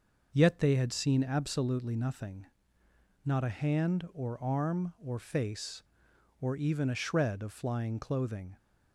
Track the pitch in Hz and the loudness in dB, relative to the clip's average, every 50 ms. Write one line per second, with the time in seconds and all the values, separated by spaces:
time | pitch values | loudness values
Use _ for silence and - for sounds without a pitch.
0 | _ _ _ _ _ _ - 135 156 170 - - 156 143 139 131 131 123 - - | _ _ _ _ _ _ 4 6 6 6 6 4 2 4 4 2 2 0 -2 0
1 | - 143 135 131 135 131 135 147 139 - - 147 131 123 127 127 120 117 117 113 | 2 4 4 4 2 2 0 -2 -2 -2 -2 -2 0 0 0 -2 -2 -2 -2 0
2 | 123 131 131 - 113 101 95 95 98 - _ _ _ _ _ _ _ _ _ _ | 0 -2 -2 -4 -10 -10 -10 -12 -16 -18 _ _ _ _ _ _ _ _ _ _
3 | _ _ _ _ _ 139 139 131 131 123 98 - 147 147 147 156 160 170 180 180 | _ _ _ _ _ 0 0 2 0 0 -2 0 0 2 2 4 2 2 2 0
4 | 165 170 - 151 127 120 117 - 123 127 135 143 147 160 170 180 180 175 - _ | -2 -6 -8 -6 -4 -4 -4 -4 -2 0 0 2 2 0 0 0 -2 -4 -6 _
5 | - 131 123 117 - - - 151 120 104 107 - - - - - _ _ _ _ | -6 -6 -6 -6 -6 -2 0 0 0 0 -4 -6 -8 -10 -12 -14 _ _ _ _
6 | _ _ _ _ _ _ _ _ - 127 135 139 147 147 156 147 143 131 120 - | _ _ _ _ _ _ _ _ -4 -4 -2 0 0 0 2 2 0 0 0 -2
7 | - - - 165 147 117 98 101 107 104 - - - 127 120 120 117 113 113 110 | -4 0 2 2 2 2 0 -4 -6 -10 -8 -6 -4 -2 -2 0 -2 -2 -2 -4
8 | - - 139 131 131 117 110 98 92 90 98 - _ _ _ _ _ _ | -2 -2 -2 -2 -2 -2 -4 -8 -8 -12 -14 -18 _ _ _ _ _ _